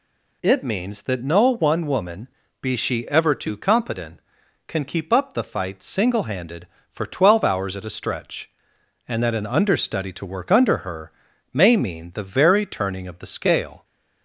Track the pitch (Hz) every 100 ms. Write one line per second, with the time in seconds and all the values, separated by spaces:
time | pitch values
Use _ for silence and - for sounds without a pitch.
0 | _ _ _ _ 180 269 131 101 90 104
1 | - 127 135 175 247 240 151 165 156 127
2 | 87 85 127 _ _ _ 135 127 - 120
3 | - 156 160 139 - 104 - 226 220 95
4 | 80 87 _ _ _ _ - 160 139 170
5 | 156 240 277 - - 104 95 98 - -
6 | 240 233 113 95 82 85 - _ _ -
7 | 107 - 190 220 127 95 95 95 104 -
8 | 113 82 - - - _ _ _ _ _
9 | - 117 117 110 104 131 208 156 - 101
10 | 95 90 92 92 - 202 240 151 92 82
11 | 80 _ _ _ _ 127 202 226 110 82
12 | 85 98 95 123 160 202 202 - 98 95
13 | 92 85 - - - 156 76 73 _ _
14 | _ _